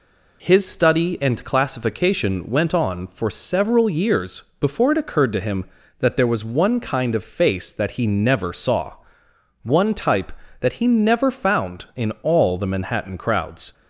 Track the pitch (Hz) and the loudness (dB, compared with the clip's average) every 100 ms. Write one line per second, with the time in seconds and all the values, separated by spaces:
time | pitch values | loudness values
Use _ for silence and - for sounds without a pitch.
0 | _ _ _ _ - 190 196 - 165 165 | _ _ _ _ 4 4 4 2 2 4
1 | 170 180 139 117 - 131 135 - 113 - | 0 0 -2 -2 0 0 0 -2 -4 0
2 | 180 202 101 95 80 127 165 175 120 90 | 0 2 0 -2 0 0 2 0 0 -4
3 | 90 - 110 - - 180 202 240 226 156 | -10 -6 -4 -4 -4 -2 2 2 2 0
4 | 214 139 92 - _ _ 139 - 262 302 | 0 0 -2 -12 _ _ -2 2 2 2
5 | 302 - 131 98 101 98 92 _ _ _ | 0 0 2 0 -2 -4 -6 _ _ _
6 | 123 - 123 117 110 127 196 240 - 127 | 0 2 0 0 -2 0 2 0 -2 -2
7 | 127 110 - - 170 92 - - 101 - | 0 -2 -6 0 2 2 -8 -4 -4 0
8 | 113 101 113 131 87 - - 107 73 - | 0 2 2 0 -2 -4 0 0 -2 -14
9 | _ _ _ _ _ _ 110 151 208 214 | _ _ _ _ _ _ 0 2 2 -2
10 | - 107 - - - - 127 - 240 233 | 0 0 -2 -12 -16 -4 -4 0 2 4
11 | 214 226 269 - 190 196 92 90 - - | 4 2 0 0 -2 0 -4 -10 -14 -4
12 | 110 - 156 165 104 90 95 95 95 113 | -4 -2 0 2 2 2 -2 -2 -2 -4
13 | - 95 - 104 78 80 - _ | -6 -6 -2 -2 -4 -12 -14 _